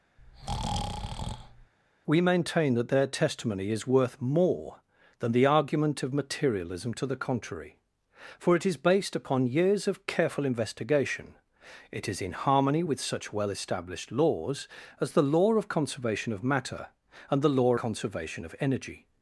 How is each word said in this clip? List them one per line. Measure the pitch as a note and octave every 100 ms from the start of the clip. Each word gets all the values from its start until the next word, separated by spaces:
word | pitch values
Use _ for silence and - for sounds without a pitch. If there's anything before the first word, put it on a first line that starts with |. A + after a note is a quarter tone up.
| _ _ - - - - - - - - - - - - - - - _ _ _ -
We | D#3
maintain | F3+ F3+ D#3 E3+ D3
that | A#2+ A#2
their | C3+ C3+
testimony | - D3+ - A#2+ F#2+ G2
is | A2 B2+
worth | C3 B2+ -
more | B2 D3+ F3+ D#2+ D2+ - _ _ _ _
than | A#2+
the | A#2+ C3+
argument | D#3 D3 D#3 D3+ D3
of | C3+
materialism | C#3 C3+ - D3 G2+ E2+ F2+ A#2
to | A2 C3+
the | C3+
contrary, | - B2 - F2 D#2 _ _ _ _ _ - -
for | -
it | E3+
is | F#3+ D#3
based | F3 G3 - D#3
upon | - C3 B2+
years | C#3 F#3 G3+ G3+
of | F#3 -
careful | - D#3+ - C#3
investigation, | A#2+ G#2+ - A#2+ D3 B2+ - - - _ _ - - -
it | - -
is | F#2
in | F#2
harmony | E2 - C3+ C3+ D3+
with | F3 B2+
such | - A2+ -
well | G#2 G2+
established | F#2+ - G2 F2 F2+ -
laws | A2+ D#3+ F#2+ F#2 C#3 - - - -
as | C#3+
the | -
law | C#3 D#3+ G3+
of | A3 F#3+
conservation | E3+ C#3+ - A#2+ G#2 -
of | G2+
matter | B2 C#3 B2+ F2 - _ _ - -
and | C#3+
the | D3+ C3
law | B2
conservation | A#2 A2+ G#2 A2+ F#2+ D#2+ -
of | E2+ -
energy. | C#3 A#2+ - - _ _